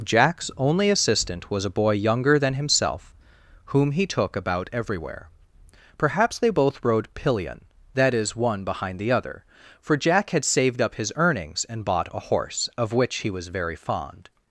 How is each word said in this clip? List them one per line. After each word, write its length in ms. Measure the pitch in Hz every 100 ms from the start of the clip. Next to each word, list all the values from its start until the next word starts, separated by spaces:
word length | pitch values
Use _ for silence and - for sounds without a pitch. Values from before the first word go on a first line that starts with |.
Jack's 460 | 104 110 139 - - -
only 320 | 135 175 202
assistant 600 | 196 - 107 - 87 -
was 120 | 101
a 140 | 98 107
boy 140 | 107
younger 480 | 104 107 120 131 147
than 160 | 135
himself, 580 | 131 147 - 90 - - - - _ - -
whom 260 | - 139 143
he 160 | 147 196
took 280 | - 95
about 320 | - 92 90 92
everywhere. 560 | 120 110 95 69 - - - _ - - - - -
Perhaps 400 | 202 190 226 -
they 100 | 233
both 340 | 170 139 -
rode 300 | 120 113 110
pillion 520 | - 156 113 76 60 - _ -
that 220 | 127 131
is, 200 | 120 104
one 280 | 110 117 101
behind 340 | 98 92 95 92
the 140 | 107
other; 340 | 120 73 - _ - - -
for 160 | -
Jack 360 | 147 165 185 208
had 120 | 160
saved 380 | - - 131 123
up 140 | 110
his 180 | - 107
earnings 500 | - 170 120 80 90
and 200 | - 110
bought 220 | 101 90 87
a 40 | 101
horse, 480 | - 101 - - - -
of 140 | 113
which 240 | 117 123 -
he 120 | 110
was 200 | 92 87
very 260 | 92 85
fond. 560 | 80 - 98 73 90 - _ _